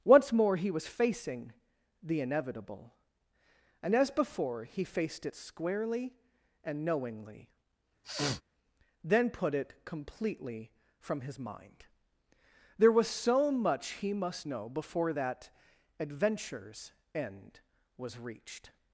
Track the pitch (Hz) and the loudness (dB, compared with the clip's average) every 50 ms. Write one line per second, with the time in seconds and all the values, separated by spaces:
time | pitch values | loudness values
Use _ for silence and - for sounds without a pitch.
0 | _ 185 254 285 277 - 240 226 220 202 190 160 175 208 165 156 - - - - | _ 12 10 10 10 8 4 4 4 4 4 2 0 -2 -2 -2 -4 -6 0 2
1 | 240 247 - - - 156 127 120 117 120 113 _ _ _ _ _ _ _ _ _ | 2 2 2 -2 -6 -8 -8 -8 -10 -14 -18 _ _ _ _ _ _ _ _ _
2 | - 156 165 156 131 123 143 156 143 131 110 113 101 - 104 - - 117 _ _ | -6 -4 -2 -2 -2 0 -2 -2 -2 -4 -10 -10 -10 -12 -12 -14 -14 -20 _ _
3 | _ _ _ _ _ _ _ _ _ _ _ _ _ _ _ _ - 170 214 247 | _ _ _ _ _ _ _ _ _ _ _ _ _ _ _ _ -2 2 4 4
4 | 277 269 - - 277 - - - 156 131 120 113 113 - - 196 180 - - 180 | 2 2 2 -2 -2 -2 -2 -4 -4 -4 -4 -6 -8 -8 -6 -6 -6 -2 -2 -4
5 | 165 156 - - - 147 - - - - _ - 160 175 196 208 220 226 233 240 | -4 -4 -6 -8 -10 -10 -10 -10 -20 -18 _ -6 -4 -4 -2 -2 -2 -4 -4 -4
6 | 254 254 - _ _ _ _ _ _ _ _ _ - 165 147 147 156 170 165 143 | -6 -8 -12 _ _ _ _ _ _ _ _ _ -8 -6 -6 -4 -2 0 0 0
7 | 127 120 110 107 107 107 107 113 120 _ _ _ _ _ _ _ _ _ _ _ | -2 -6 -8 -10 -14 -14 -16 -18 -20 _ _ _ _ _ _ _ _ _ _ _
8 | _ - - - 147 143 123 - _ _ _ _ _ _ _ _ _ _ _ _ | _ -12 -6 -2 -2 -2 -2 -4 _ _ _ _ _ _ _ _ _ _ _ _
9 | - 156 196 233 240 240 - - 190 156 139 139 131 - - _ _ - 175 156 | 0 2 4 4 4 2 0 0 0 0 2 0 -2 -4 -12 _ _ -12 -10 -10
10 | 143 - - - 220 214 180 - 151 127 117 110 110 - _ _ _ _ _ _ | -10 -12 -10 -4 -4 -4 -4 -4 -8 -10 -10 -10 -12 -16 _ _ _ _ _ _
11 | - - 160 143 123 143 135 139 123 110 101 98 95 101 - _ - _ _ _ | -8 -6 -6 -6 -6 -10 -10 -10 -10 -10 -12 -14 -16 -20 -20 _ -20 _ _ _
12 | _ _ _ _ _ _ _ _ _ _ _ _ _ _ _ - 214 226 220 233 | _ _ _ _ _ _ _ _ _ _ _ _ _ _ _ 8 8 8 8 8
13 | 220 - - - - 233 240 269 294 294 277 254 220 175 143 127 - - - - | 4 2 -4 -2 2 4 4 4 4 2 2 2 2 2 0 0 -4 -12 -10 -6
14 | 202 196 208 208 190 175 175 - - 151 135 113 104 117 131 156 151 - - 175 | -4 -4 -2 -2 -4 -4 -6 -8 -8 -6 -6 -6 -6 -6 -6 -6 -8 -4 -2 0
15 | 165 165 151 147 131 127 127 - - - _ _ _ _ _ _ _ _ _ - | 0 0 0 -2 -2 -2 -4 -6 -12 -20 _ _ _ _ _ _ _ _ _ -8
16 | 160 147 147 139 190 214 220 - - - 139 113 98 104 104 - - - _ _ | -8 -8 -2 0 0 0 0 -2 -6 -10 -10 -12 -12 -14 -16 -16 -18 -18 _ _
17 | _ _ _ 160 135 104 98 98 98 98 - - _ _ _ _ _ _ _ - | _ _ _ -6 -6 -6 -8 -14 -18 -20 -20 -20 _ _ _ _ _ _ _ -10
18 | 127 120 110 120 117 123 110 - _ - - - - - _ _ _ _ | -10 -10 -10 -10 -12 -12 -12 -12 _ -18 -18 -18 -18 -20 _ _ _ _